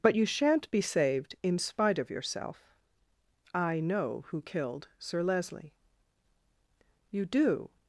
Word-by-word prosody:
But 225 -1 +6
you 220 0 +5
shan't 295 +7 +3
be 210 - +3
saved 135 -6 +1
in 180 -1 +2
spite 210 +3 +2
of - - -3
yourself. - - -7 0.8
I 170 -2 0
know 190 +4 -1
who 160 - -5
killed 145 -4 -6
Sir 170 0 -3
Leslie."" 180 -3 -2 1.4
You 200 -2 -2
do 270 - +2
180 Hz, 130 wpm, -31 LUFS, 160-210 Hz, 1.4 s, But